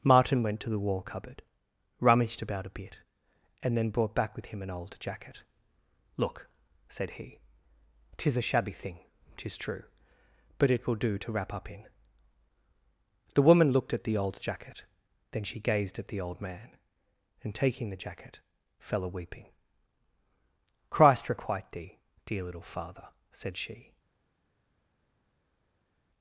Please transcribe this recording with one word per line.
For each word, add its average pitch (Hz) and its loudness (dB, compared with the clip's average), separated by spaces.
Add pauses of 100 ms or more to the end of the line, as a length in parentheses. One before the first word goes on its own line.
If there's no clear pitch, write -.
Martin 127 6
went 107 0
to - -6
the 107 0
wall 98 0
cupboard, - -12 (560)
rummaged 120 4
about 101 -6
a 95 -12
bit, - -12 (640)
and 120 2
then 113 2
brought 110 0
back 110 0
with 107 -10
him 98 -8
an 95 -6
old 87 -10
jacket. - -10 (760)
"Look," - -4 (400)
said - -6
he," - -14 (800)
'tis 131 0
a 123 2
shabby 107 0
thing, 87 -12 (320)
'tis - -10
true, - -6 (760)
but 131 4
it 123 2
will 120 2
do 104 -2
to - -6
wrap 104 -4
up 101 -10
in." 104 -14 (1500)
The 143 6
woman 160 10
looked 127 2
at 117 -4
the 107 0
old 98 -2
jacket, - -8 (460)
then 110 -4
she - -8
gazed 104 0
at 95 -10
the 101 -6
old 90 -8
man, 98 -12 (680)
and 104 -6
taking 123 -2
the 92 -10
jacket, - -14 (380)
fell - -2
a 92 -4
weeping. 87 -10 (1400)
"Christ 143 6
requite 104 -4
thee, 87 -12 (260)
dear 101 -4
little 87 -8
father," - -10 (220)
said - -8
she. - -12 (2250)